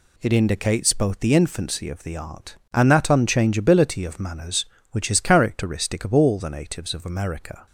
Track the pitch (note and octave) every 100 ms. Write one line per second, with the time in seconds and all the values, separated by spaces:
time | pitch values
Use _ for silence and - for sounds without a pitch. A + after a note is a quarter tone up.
0 | _ _ A#2+ A#2 A2 G2+ G#2+ A2 - -
1 | G2+ G2 A2+ D#3 F3 - E2+ - D#2 -
2 | - E2 D#2+ - - - _ - B2+ D3+
3 | - C#3+ A#2 B2 A2+ G#2+ G#2+ F3+ D#3 -
4 | F2+ - F2+ E2 E2 - - _ _ A2
5 | - G2+ - F3+ A2 - F#2 D2+ - -
6 | - C3 D3+ G2+ E2+ D2 C#2+ - D#2+ E2
7 | F2+ F2+ G2 D#2+ - - -